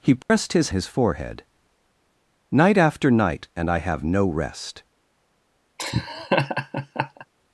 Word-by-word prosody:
He 140 - +5
pressed 215 - 0
his 165 -7 +3
his 95 -2 -3
forehead. - - -2 1.1
'Night 185 +11 +6
after 155 -4 +4
night 110 -4 +1
and 85 0 -2
I 85 - +2
have 85 0 -4
no 95 +5 +1
rest. 80 -1 -6
115 Hz, 105 wpm, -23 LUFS, -, 1.1 s, Night